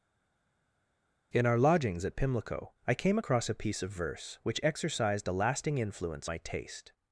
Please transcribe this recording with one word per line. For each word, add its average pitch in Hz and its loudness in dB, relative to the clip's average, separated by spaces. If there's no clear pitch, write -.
In 120 4
our 120 6
lodgings 127 4
at 92 -2
Pimlico - -2
I 120 2
came 196 2
across 131 0
a 110 -2
piece - -4
of 92 -4
verse 85 -6
which - -2
exercised 113 0
a 90 0
lasting 131 0
influence 87 -4
my 82 -4
taste. - -8